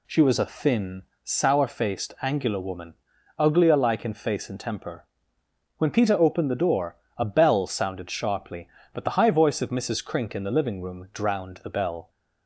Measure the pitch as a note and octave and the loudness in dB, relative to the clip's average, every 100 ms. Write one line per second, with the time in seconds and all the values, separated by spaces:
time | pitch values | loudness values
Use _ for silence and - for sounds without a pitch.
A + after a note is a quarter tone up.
0 | _ - C#3 A#2+ G#2 - D3 A#2 F#2+ F#2 | _ 4 4 4 -2 0 0 0 -2 -8
1 | - _ - - C#3 C#3+ C3+ - G#2+ F#2+ | -16 _ -8 -2 2 2 0 0 -2 -2
2 | - - C3+ C#3+ C3 G2+ F#2+ F2 E2+ - | -8 -6 -4 -2 0 -2 -4 -8 -10 -18
3 | _ _ _ - D3+ D#3 E3 C#3+ B2 A2 | _ _ _ 0 2 4 4 4 2 0
4 | A#2 G#2 - G#2 - G2 - G#2 - E2+ | -4 -4 -4 -4 -4 -8 -8 -8 -10 -14
5 | _ _ _ _ _ _ _ _ D#3 G#3+ | _ _ _ _ _ _ _ _ 0 2
6 | A3+ G3+ D#3+ - D3 B2 F3 G#2+ E2+ - | 2 4 4 2 -2 0 0 0 -2 -10
7 | _ - A2 D#3 D#3+ G#2+ F2+ - G2 F#2 | _ -4 0 4 4 4 0 -4 -4 -4
8 | F2 - A2 G2 - F2 E2+ _ _ - | -10 -6 -2 -4 -6 -14 -14 _ _ -6
9 | - - A3+ D#3+ D#3 - A#2+ B2+ - A2+ | -4 2 2 4 2 2 -4 -4 -4 -6
10 | - D3 G#2+ G#2 G2 C3 C3+ G2 F#2 F2+ | -4 -4 -4 -6 -2 0 0 -6 -8 -10
11 | F#2 - G#2 G2 F#2 F2+ - G2+ F#2 E2+ | -14 -4 -2 -2 -6 -12 -6 -2 -2 -4
12 | - _ _ _ | -14 _ _ _